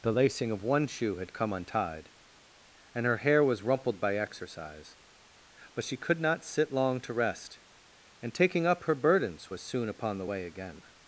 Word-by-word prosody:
The 115 Hz, -, +2 dB
lacing 125 Hz, 0 st, +3 dB
of 105 Hz, -1 st, -5 dB
one 145 Hz, +4 st, +3 dB
shoe 110 Hz, -6 st, -3 dB
had 90 Hz, -1 st, -9 dB
come 110 Hz, -2 st, -2 dB
untied, 85 Hz, -3 st, -4 dB, 0.8 s
and 120 Hz, 0 st, -2 dB
her 120 Hz, -1 st, +3 dB
hair 145 Hz, +4 st, +6 dB
was 120 Hz, -7 st, +2 dB
rumpled 125 Hz, -5 st, 0 dB
by 100 Hz, -1 st, +1 dB
exercise. 75 Hz, -7 st, -8 dB, 0.8 s
But -, -, -4 dB
she 130 Hz, -, -5 dB
could 170 Hz, +4 st, 0 dB
not 160 Hz, +1 st, +2 dB
sit 155 Hz, -1 st, 0 dB
long 130 Hz, -1 st, +1 dB
to 120 Hz, -, -8 dB
rest, 120 Hz, 0 st, -2 dB, 0.6 s
and 120 Hz, -1 st, -7 dB
taking 180 Hz, -1 st, +4 dB
up 175 Hz, 0 st, +3 dB
her 160 Hz, -2 st, +2 dB
burdens 130 Hz, -, +2 dB
was -, -, -9 dB
soon 120 Hz, -4 st, -3 dB
upon 105 Hz, -1 st, -4 dB
the 95 Hz, -, -6 dB
way 95 Hz, -1 st, -5 dB
again. 90 Hz, 0 st, -12 dB
120 Hz, 185 wpm, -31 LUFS, 100-140 Hz, 0.8 s, hair